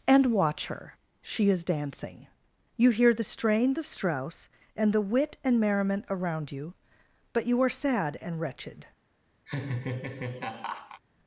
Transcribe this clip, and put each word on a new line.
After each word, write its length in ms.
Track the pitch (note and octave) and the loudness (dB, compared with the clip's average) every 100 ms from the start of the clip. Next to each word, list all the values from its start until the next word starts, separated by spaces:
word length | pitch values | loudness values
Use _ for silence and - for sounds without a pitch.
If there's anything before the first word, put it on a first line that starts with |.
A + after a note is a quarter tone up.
| - | 6
and 240 | C4+ C4 | 6 6
watch 360 | A3 D#3 - - | 4 2 0 -8
her. 300 | - - - _ _ | -10 -12 -20 _ _
She 280 | - - G3+ | -8 2 2
is 140 | F3+ | 2
dancing. 640 | E3+ D3+ D3 - F#2+ - - _ _ _ _ - | 0 -2 -2 -6 -12 -12 -20 _ _ _ _ 2
You 120 | B3 | 4
hear 240 | G#3+ A#3+ | 6 4
the 100 | A#3 | 4
strains 560 | A3 - A3+ G#3+ C4 C4+ | -4 -2 0 2 2 0
of 100 | D4 | -6
Strauss, 640 | - F#3 C#3 C#3 - - _ _ | -2 -2 0 -4 -10 -18 _ _
and 180 | - G#3+ | 0 2
the 80 | G#3+ | 2
wit 360 | G3 A#3+ D4+ - | 2 0 0 -2
and 160 | C4 A#3+ | 0 2
merriment 460 | G#3+ G3+ G3 G3 - | 2 2 0 -2 -4
around 420 | F#3+ F3+ D#3+ D3 | -4 -2 -4 -6
you, 220 | C#3 D3+ - _ _ _ _ _ | -8 -10 -14 _ _ _ _ _
but 120 | A#3 | -4
you 160 | A3+ A#3+ | 0 2
are 80 | B3+ | 2
sad 480 | - C#4+ A#3+ D#3 - | 0 0 0 -2 -4
and 180 | E3+ E3 | -8 -6
wretched. 480 | D#3+ - - - D3 _ _ _ _ _ - C#3+ C3 A#2+ C3+ A#2+ C3 - B2+ B2 A#2+ A2 - - - - _ _ | -6 -6 -14 -14 -20 _ _ _ _ _ -10 -8 -4 -6 -4 -6 -8 -8 -8 -8 -10 -8 -10 -10 -14 -20 _ _